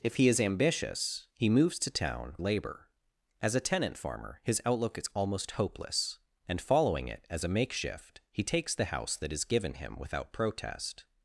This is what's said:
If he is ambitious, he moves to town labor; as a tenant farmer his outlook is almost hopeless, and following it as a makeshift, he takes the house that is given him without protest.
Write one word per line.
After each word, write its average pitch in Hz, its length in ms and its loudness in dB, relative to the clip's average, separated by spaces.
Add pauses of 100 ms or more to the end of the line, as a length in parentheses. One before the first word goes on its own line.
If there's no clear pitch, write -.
If - 140 -2
he 131 120 8
is 117 120 6
ambitious, - 960 0
he 113 140 4
moves 147 300 6
to - 120 -2
town 62 480 -4
labor; - 520 -2 (500)
as 107 140 2
a 127 60 4
tenant 156 360 0
farmer 55 460 -8
his 117 220 0
outlook 117 340 0
is - 160 -6
almost 98 380 0
hopeless, - 680 -2 (280)
and 90 140 -2
following 98 480 2
it 55 220 -10
as 82 120 -2
a 85 60 -2
makeshift, - 720 -2 (100)
he 110 120 -2
takes - 320 0
the 101 120 0
house 60 300 -4
that 76 160 -4
is 76 140 -4
given 101 300 0
him 65 220 -10
without - 360 -6
protest. - 720 -4 (200)